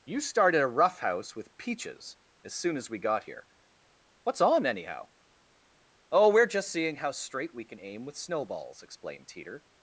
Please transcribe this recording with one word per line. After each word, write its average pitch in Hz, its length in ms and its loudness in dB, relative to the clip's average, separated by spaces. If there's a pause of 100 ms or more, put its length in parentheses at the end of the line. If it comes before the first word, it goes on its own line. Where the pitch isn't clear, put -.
"You 202 160 -6
started 185 420 4
a 135 60 4
rough 147 340 2
house 98 340 -2
with - 220 -14
Peaches - 600 -10 (260)
as - 120 -12
soon 170 200 -2
as 123 140 -8
we 110 80 -6
got 107 280 0
here. 58 240 -16 (760)
What's 262 160 -2
on, 240 260 4
anyhow?" 87 440 -4 (1000)
"Oh, 208 220 8
we're 226 160 8
just 196 220 -2
seeing 160 340 -2
how 147 80 -2
straight 135 420 -8
we 117 120 -10
can 110 160 -16
aim 104 240 -12
with 143 100 -12
snowballs," 95 680 -6
explained 69 460 -12
Teeter. 90 380 -16 (180)